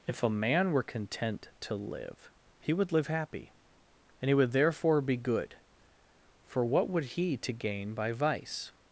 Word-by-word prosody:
If -, -, -4 dB
a 120 Hz, -, +5 dB
man 125 Hz, -, +3 dB
were 135 Hz, -4 st, +3 dB
content 110 Hz, -1 st, -5 dB
to 110 Hz, -, -4 dB
live, 100 Hz, 0 st, -9 dB, 0.3 s
he 155 Hz, -, 0 dB
would 195 Hz, 0 st, +1 dB
live 155 Hz, -3 st, +3 dB
happy; 160 Hz, -1 st, -4 dB, 0.7 s
and 135 Hz, -, +1 dB
he -, -, +7 dB
would 135 Hz, -3 st, +5 dB
therefore 155 Hz, +2 st, +4 dB
be 130 Hz, -1 st, +1 dB
good, 120 Hz, -1 st, -2 dB, 0.9 s
for 125 Hz, -, 0 dB
what 120 Hz, +3 st, +3 dB
would 170 Hz, -4 st, 0 dB
he 155 Hz, +2 st, -1 dB
to 125 Hz, -, -3 dB
gain 105 Hz, -2 st, -4 dB
by 110 Hz, +1 st, -1 dB
vice? 145 Hz, +5 st, -2 dB
130 Hz, 170 wpm, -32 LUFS, 115-155 Hz, 0.9 s, he